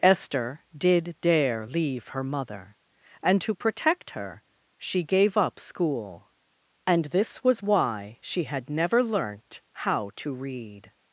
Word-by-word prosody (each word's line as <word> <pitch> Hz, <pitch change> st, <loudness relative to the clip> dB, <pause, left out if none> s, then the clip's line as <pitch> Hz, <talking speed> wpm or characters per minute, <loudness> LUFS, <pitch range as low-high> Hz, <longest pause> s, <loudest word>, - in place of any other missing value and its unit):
Esther 145 Hz, -7 st, +3 dB
did 175 Hz, +2 st, +3 dB
dare 140 Hz, -10 st, +3 dB
leave 130 Hz, 0 st, -3 dB
her 135 Hz, 0 st, -4 dB
mother, 105 Hz, -8 st, -6 dB, 0.5 s
and 195 Hz, +1 st, +5 dB
to 220 Hz, -, 0 dB
protect 310 Hz, -, +1 dB
her -, -, -9 dB, 0.3 s
she 180 Hz, -1 st, -1 dB
gave 195 Hz, +5 st, +3 dB
up 210 Hz, -, +2 dB
school, 115 Hz, -, -4 dB, 0.6 s
and 170 Hz, -4 st, +4 dB
this 190 Hz, +11 st, -1 dB
was 255 Hz, -3 st, +4 dB
why 115 Hz, -, +1 dB
she 175 Hz, -3 st, -2 dB
had 135 Hz, -3 st, -5 dB
never 170 Hz, +11 st, +3 dB
learnt 140 Hz, -, -4 dB
how 100 Hz, -1 st, -1 dB
to 145 Hz, -, -5 dB
read. 115 Hz, -7 st, -9 dB
150 Hz, 135 wpm, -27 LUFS, 120-185 Hz, 0.6 s, and